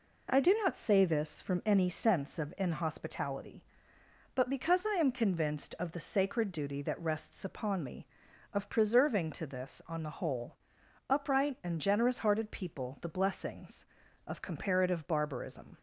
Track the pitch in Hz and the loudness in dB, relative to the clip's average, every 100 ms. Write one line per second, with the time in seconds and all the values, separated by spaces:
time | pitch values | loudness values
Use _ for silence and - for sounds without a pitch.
0 | _ _ - 269 269 440 403 - - 196 | _ _ 2 4 6 4 2 0 4 6
1 | 180 151 156 - - 180 - 196 180 - | 6 2 0 -6 -2 -2 4 4 4 2
2 | 226 170 143 - 151 - 185 151 165 - | 2 2 0 -4 -4 -2 -2 0 -2 -2
3 | - - 143 135 - - _ _ _ _ | -8 -4 -4 -4 -8 -16 _ _ _ _
4 | _ - _ - 247 262 - 359 427 403 | _ -20 _ -2 0 0 2 2 2 2
5 | 285 - 208 165 151 151 - - 175 160 | 2 2 0 2 0 0 -6 -4 -4 -4
6 | - 208 190 - 208 165 143 139 147 139 | 0 0 2 0 -2 -2 -2 -2 -2 -2
7 | 165 156 - - - - 214 190 135 135 | -2 -2 -4 -6 -6 -4 -2 -2 -2 -8
8 | - _ - - - 202 - - 214 240 | -14 _ -20 -20 -4 -4 0 2 6 6
9 | 285 226 160 - 143 135 131 - - 165 | 4 2 -2 -4 -6 -4 -6 -10 -8 -6
10 | 156 - 165 127 120 - _ _ _ _ | -6 -2 -2 -2 -4 -12 _ _ _ _
11 | - 285 285 262 285 262 180 165 196 208 | -2 0 2 0 0 -2 -4 0 2 4
12 | 240 247 214 208 214 - 180 - 127 139 | 2 2 2 2 -2 -6 -6 -4 -8 -6
13 | 165 180 190 - 139 90 - - - _ | -6 0 0 0 -6 -8 -12 -14 -16 _
14 | - _ - - - 151 202 185 185 170 | -20 _ -10 -8 -6 -6 0 2 2 0
15 | - 156 147 131 120 - - - | 0 -2 0 -4 -8 -10 -16 -18